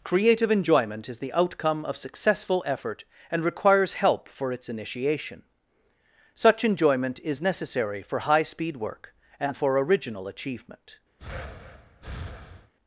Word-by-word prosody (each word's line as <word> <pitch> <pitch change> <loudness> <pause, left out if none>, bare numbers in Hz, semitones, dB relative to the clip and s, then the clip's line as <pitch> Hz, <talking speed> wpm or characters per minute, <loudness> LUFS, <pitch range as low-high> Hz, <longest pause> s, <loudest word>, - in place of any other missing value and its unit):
Creative 225 +4 +3
enjoyment 125 - +1
is 120 -3 -8
the 135 -2 -8
outcome 155 -2 -1
of 140 - -6
successful 190 +5 +2
effort - - -6 0.2
and 165 -1 -3
requires 195 +2 +3
help 195 - 0
for 135 -2 -7
its 125 0 -6
initiation. 125 +6 -5 0.9
Such 225 0 +4
enjoyment 145 - +1
is 150 -3 -2
necessary 160 - +2
for - - -6
high 150 +2 +3
speed 165 -1 +1
work - - -11 0.3
and 140 0 -4
for 135 -2 0
original 130 - -1
achievement. 120 +3 -12
155 Hz, 120 wpm, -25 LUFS, 130-185 Hz, 0.9 s, Such